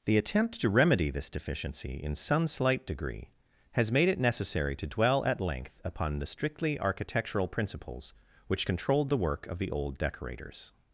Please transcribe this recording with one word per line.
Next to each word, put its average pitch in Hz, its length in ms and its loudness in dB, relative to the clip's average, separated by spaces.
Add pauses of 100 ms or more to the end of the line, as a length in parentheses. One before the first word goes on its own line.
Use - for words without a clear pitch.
The 107 120 4
attempt 220 460 2
to 107 80 4
remedy 107 400 6
this 69 200 -4
deficiency 71 720 -6
in 73 140 -2
some 160 320 2
slight 131 380 0
degree 65 460 -6 (420)
has 110 180 2
made 151 160 6
it 190 100 2
necessary 92 600 2
to 76 100 -4
dwell 120 380 2
at 131 160 0
length 67 420 -4
upon 76 360 -2
the 71 60 -2
strictly 151 540 -2
architectural 98 720 -2
principles - 640 -6 (320)
which - 220 0
controlled 135 440 2
the 131 140 2
work 73 240 -2
of 90 100 -6
the 92 140 -2
old 71 260 -2
decorators. - 760 -6 (200)